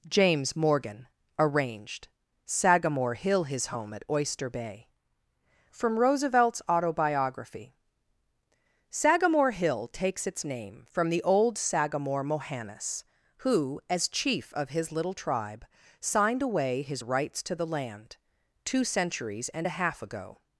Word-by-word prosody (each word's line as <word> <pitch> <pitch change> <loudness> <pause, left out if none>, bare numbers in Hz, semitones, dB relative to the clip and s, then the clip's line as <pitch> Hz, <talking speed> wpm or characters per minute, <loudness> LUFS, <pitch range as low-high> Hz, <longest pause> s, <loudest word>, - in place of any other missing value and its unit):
James 160 -8 +4
Morgan 135 -7 0 0.3
(Arranged) 140 -9 0 0.4
SAGAMORE 160 -9 +4
HILL 195 +7 +1
His 135 -5 -3
Home 110 -3 -8
at 105 - -12
Oyster 145 -3 -1
Bay 115 -3 -10 0.8
From 230 -2 -1
Roosevelt's 250 -2 +4
Autobiography 155 -6 0 1.2
Sagamore 310 -3 +5
Hill 170 - -1
takes 185 +7 -3
its 195 -2 -4
name 115 -8 -9
from 170 -2 0
the 170 - +1
old 210 +5 +4
Sagamore 145 -6 0
Mohannis, 135 -8 -5 0.3
who, 150 - 0
as 180 -1 +3
Chief 245 - -1
of 145 -2 -4
his 165 +2 -3
little 165 +4 -3
tribe, 105 - -5 0.3
signed 220 +4 +2
away 140 - 0
his 140 -3 -7
rights 130 +4 -2
to 180 - -5
the 170 -1 -2
land, 120 -9 -7 0.5
two 260 -1 +1
centuries 125 - -2
and 165 +3 -4
a 185 -1 -3
half 170 -3 -1
ago. - - -11
155 Hz, 125 wpm, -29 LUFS, 130-190 Hz, 1.2 s, Sagamore